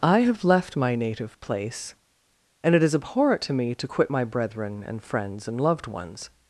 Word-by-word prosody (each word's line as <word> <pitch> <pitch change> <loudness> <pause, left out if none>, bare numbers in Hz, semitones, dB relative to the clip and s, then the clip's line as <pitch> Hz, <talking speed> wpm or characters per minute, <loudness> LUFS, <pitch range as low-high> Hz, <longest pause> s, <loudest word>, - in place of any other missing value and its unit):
I 190 +9 +7
have 245 -4 +2
left 185 -2 +4
my 125 -3 +1
native 115 -1 -5
place 105 +4 -6 0.7
and 165 +1 +5
it 170 - +7
is 160 -1 +4
abhorrent 250 - +2
to 140 - -2
me 120 -2 -1
to 135 +2 -6
quit 135 - 0
my 130 -3 +1
brethren 110 -3 -5
and 110 -1 -9
friends 105 -3 -5
and 115 +3 -5
loved 155 -2 +1
ones." 90 -6 -10
125 Hz, 195 wpm, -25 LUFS, 110-165 Hz, 0.7 s, I